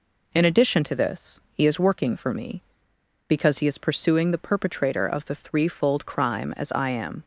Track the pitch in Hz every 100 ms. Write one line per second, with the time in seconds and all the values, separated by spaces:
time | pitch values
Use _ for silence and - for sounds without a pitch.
0 | _ _ _ 165 175 170 254 - 151 127
1 | 101 - - - _ - 151 151 185 190
2 | 127 - 135 107 107 175 _ _ _ _
3 | _ _ _ 151 156 147 147 - - -
4 | - 160 170 170 - 202 180 - 135 135
5 | 95 - - 147 - 151 160 - 143 143
6 | - - 127 107 135 - - - 135 123
7 | 85 71